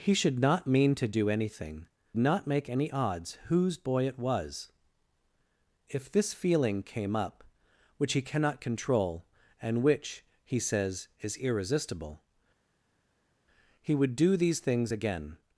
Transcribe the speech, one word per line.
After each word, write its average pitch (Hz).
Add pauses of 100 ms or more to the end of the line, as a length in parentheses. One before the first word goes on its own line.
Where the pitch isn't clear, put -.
He 202
should 139
not 143
mean 135
to 131
do 104
anything, 87 (320)
not 143
make 143
any 135
odds 98
whose 180
boy 131
it 131
was. 110 (1120)
If -
this 208
feeling 131
came 104
up, 101 (560)
which 143
he 139
cannot 147
control, 104 (360)
and 117
which, - (180)
he 127
says, 98 (140)
is 107
irresistible, 98 (1600)
he 156
would 135
do 175
these 170
things 120
again. 90 (200)